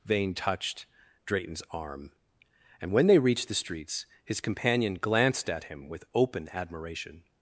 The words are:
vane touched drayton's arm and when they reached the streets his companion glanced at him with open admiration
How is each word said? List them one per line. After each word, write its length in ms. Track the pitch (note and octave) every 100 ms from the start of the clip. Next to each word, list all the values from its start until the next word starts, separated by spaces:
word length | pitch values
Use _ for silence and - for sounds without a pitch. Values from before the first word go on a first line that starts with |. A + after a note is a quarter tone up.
vane 320 | - G#2 G2
touched 520 | F2+ - F#2 - - - _ _ _ -
drayton's 360 | G2 F2 D#2+ -
arm 400 | E2 D#2 C#2+ C#2+ _ _ _ _ _ _ _
and 100 | F2+
when 160 | G#2 F#3
they 100 | F#3
reached 300 | B2+ A#2 -
the 60 |
streets 520 | - - E2 D2+ - - _
his 160 | - A2
companion 560 | - G2 B2 A#2+ A2
glanced 560 | F2+ G#2+ A2 C3 - -
at 140 | E2
him 240 | - D2 C#2
with 160 | E2 -
open 340 | A#2+ B2+ F#2 D#2
admiration 720 | F#2 F2 E2 E2 E2 - D#2+ _ _